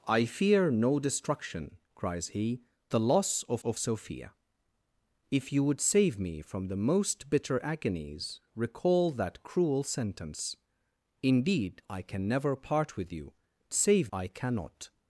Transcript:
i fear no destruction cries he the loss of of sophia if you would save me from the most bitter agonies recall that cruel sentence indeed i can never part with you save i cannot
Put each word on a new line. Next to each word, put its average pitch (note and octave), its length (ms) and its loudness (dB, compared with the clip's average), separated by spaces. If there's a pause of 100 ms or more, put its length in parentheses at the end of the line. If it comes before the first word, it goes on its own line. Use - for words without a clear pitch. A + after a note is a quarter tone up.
i A#2 180 4
fear G3 460 4
no B2 280 4
destruction C3+ 760 -4 (180)
cries F2 340 -4
he A2+ 320 -2 (280)
the A#2 100 2
loss D3 440 2
of B2 200 -4
of A#2 200 -4
sophia C2 560 -6 (1000)
if C#3 220 -2
you C#3 100 2
would C#3 180 0
save F3+ 380 2
me E2+ 220 -4
from F#2+ 260 -6
the F#2+ 100 -4
most D#3+ 520 0
bitter C#3 340 0
agonies E2+ 800 -6 (140)
recall F3 560 2
that G#2+ 320 -4
cruel C#3+ 400 2
sentence F#2+ 760 -6 (640)
indeed C3 680 2
i F#2+ 120 -6
can F#2+ 260 -4
never C#3 280 0
part D3+ 420 -2
with E2+ 160 -6
you D2+ 200 -10 (400)
save G3 380 4
i F#2 160 -4
cannot A2+ 640 -4 (200)